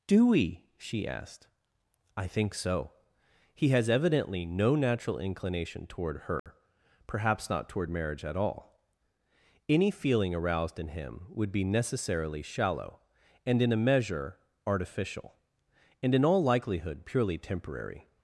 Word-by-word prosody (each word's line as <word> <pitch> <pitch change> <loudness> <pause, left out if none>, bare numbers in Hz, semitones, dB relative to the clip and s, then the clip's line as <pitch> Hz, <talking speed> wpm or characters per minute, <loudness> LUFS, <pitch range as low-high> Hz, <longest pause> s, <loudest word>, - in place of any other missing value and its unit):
"Do 210 +4 +9
we?" 90 - +3
she - - -5
asked. - - -9 0.7
"I 95 - -3
think 105 0 -1
so. 90 0 -2 0.6
He 150 - +3
has 120 -3 +4
evidently 125 - +3
no 100 - +3
natural 125 -5 +1
inclination 90 -3 -5
toward - - -6
her - - -5 0.5
perhaps 110 -1 0
not - - -2
toward 85 -2 -4
marriage 80 -4 -4
at - - -5
all. - - -4 0.8
Any 170 +7 +6
feeling 120 - +1
aroused 85 -1 -1
in 80 -3 -7
him 85 +3 -10
would 105 -3 -3
be 100 -1 0
necessarily 95 - -1
shallow - - -2 0.5
and, 125 0 +5
in 120 - +4
a 110 +1 +3
measure, 105 - +2 0.3
artificial, 95 -3 -3 0.7
and 130 +1 +3
in 135 +1 +6
all 180 +3 +6
likelihood 95 - 0
purely 105 - 0
temporary. - - -8
105 Hz, 135 wpm, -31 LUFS, 85-125 Hz, 0.8 s, Do